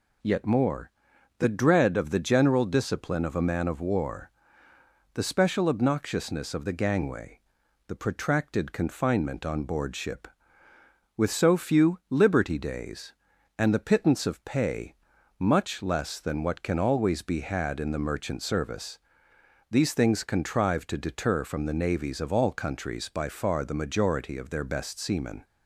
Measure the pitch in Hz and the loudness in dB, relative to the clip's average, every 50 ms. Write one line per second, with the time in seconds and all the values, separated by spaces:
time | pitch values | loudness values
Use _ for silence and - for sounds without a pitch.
0 | _ _ _ _ - 104 101 87 - 104 110 131 135 101 73 60 - - _ _ | _ _ _ _ 0 0 0 0 2 2 2 2 2 0 -2 -4 -8 -14 _ _
1 | _ _ _ _ _ _ _ _ 123 117 107 95 117 151 180 175 131 104 87 104 | _ _ _ _ _ _ _ _ 0 0 0 4 4 6 6 8 6 6 4 2
2 | 85 73 82 92 82 - 120 127 139 139 131 127 123 95 85 92 - - - 85 | 0 2 0 -2 2 4 4 6 6 6 4 2 2 2 0 0 0 0 -4 -6
3 | - - 92 85 85 78 73 87 87 87 85 87 87 87 80 71 85 90 101 95 | -4 -4 -2 0 0 0 0 0 0 2 2 0 0 -2 -2 -4 -2 -2 0 0
4 | 80 65 52 50 - _ _ _ _ _ _ _ - - - _ _ _ _ _ | -2 -4 -6 -10 -14 _ _ _ _ _ _ _ -20 -20 -20 _ _ _ _ _
5 | _ _ _ - 104 - - - 185 180 - 202 185 165 131 101 120 135 143 143 | _ _ _ -6 -4 -2 2 2 2 2 2 0 0 0 2 2 2 2 2 0
6 | - - - 90 - - - 78 69 - - 78 71 98 90 85 101 101 101 95 | -4 -4 -4 -4 -4 -4 -6 -6 -6 -6 -8 -6 -4 -4 -4 0 0 0 2 0
7 | 78 67 64 57 55 - - _ _ _ _ _ _ _ _ _ _ - 92 - | 0 -2 -6 -10 -12 -16 -20 _ _ _ _ _ _ _ _ _ _ -12 -12 -4
8 | - 110 92 - - - 147 151 - _ - 110 80 69 - - 85 78 - - | -4 -4 -4 -2 0 0 0 0 0 _ -2 -2 -2 -2 -2 -2 -2 -2 -2 -2
9 | 131 127 123 104 78 67 67 65 - 80 78 76 73 65 85 76 71 67 64 - | 0 2 2 2 0 -2 -4 -6 -4 -4 -2 -2 -4 -2 -2 -4 -4 -4 -6 -8
10 | - - - - - - _ _ _ _ _ _ _ - - - - _ _ _ | -8 -8 -8 -10 -14 -20 _ _ _ _ _ _ _ -20 -20 -20 -20 _ _ _
11 | _ _ _ - 110 104 - - 170 165 180 170 - - 151 151 156 165 180 - | _ _ _ 0 0 0 2 4 4 4 4 4 2 2 4 6 6 6 4 -2
12 | _ _ 131 143 202 220 175 127 98 - 80 73 - 73 64 62 58 58 55 - | _ _ 2 4 4 6 6 4 2 2 -2 -4 -4 -6 -6 -6 -8 -10 -12 -14
13 | - - _ _ _ _ _ _ _ _ _ - 110 110 104 107 _ - 208 214 | -16 -20 _ _ _ _ _ _ _ _ _ 0 2 2 2 2 _ 2 2 4
14 | - 160 135 - - 101 78 - _ - - 135 120 82 62 57 58 - _ _ | 4 2 2 4 0 -4 -4 -6 _ -6 -4 -2 -2 0 -2 -4 -8 -12 _ _
15 | _ _ _ _ _ _ _ _ 92 101 143 190 - - - - 101 92 87 76 | _ _ _ _ _ _ _ _ 2 4 4 2 2 -2 -10 -6 -2 -2 -2 -2
16 | 73 - - - _ 85 76 76 78 87 85 - - - 90 80 92 117 139 127 | -2 -6 -10 -6 _ -4 -2 0 -2 -2 -4 -4 -4 -2 0 0 2 2 2 2
17 | 110 95 82 73 - - 87 78 71 - 98 92 80 73 71 71 76 76 76 76 | 2 0 0 0 -2 -4 -4 -4 -4 -4 -4 -2 -2 -2 -4 -4 -4 -4 -2 -2
18 | 73 73 73 71 - - 65 - - - 113 92 73 64 60 53 - - - _ | -2 -2 -4 -4 -4 -8 -8 -8 -4 -2 -2 -2 -2 -4 -8 -10 -12 -14 -16 _
19 | _ _ _ _ _ _ _ _ _ _ _ _ _ _ 110 127 156 147 - - | _ _ _ _ _ _ _ _ _ _ _ _ _ _ 2 2 2 2 4 4
20 | 120 113 110 - - - - 95 78 - - 123 107 95 87 80 - - - 76 | 4 4 4 2 0 -2 0 0 0 0 0 0 2 2 0 -2 -2 -4 -6 -4
21 | - 78 - - - 120 98 78 69 - - 78 76 76 76 80 87 87 87 78 | -4 -6 -6 -2 0 0 0 0 -2 -4 -4 -4 -2 0 0 0 2 2 0 0
22 | 73 71 65 - 82 71 92 113 127 101 - - - 80 67 - - 69 57 60 | -2 -6 -4 -6 -4 0 0 2 2 0 -2 -2 -4 -4 -6 -6 -8 -8 -8 -8
23 | - - _ 90 76 69 - - - 104 85 76 69 60 73 76 78 71 - 104 | -10 -6 _ -4 -4 -4 -6 -2 -2 0 0 0 -2 -2 -4 -4 -4 -2 0 2
24 | 104 95 80 69 64 - 69 65 64 67 82 76 71 64 76 69 - - - - | 2 2 2 0 -4 -6 -10 -10 -8 -6 -4 -4 -4 -2 -4 -6 -6 -8 -12 -10
25 | - - 104 82 67 58 50 52 - _ _ _ _ | -4 -2 -2 -2 -2 -6 -8 -12 -16 _ _ _ _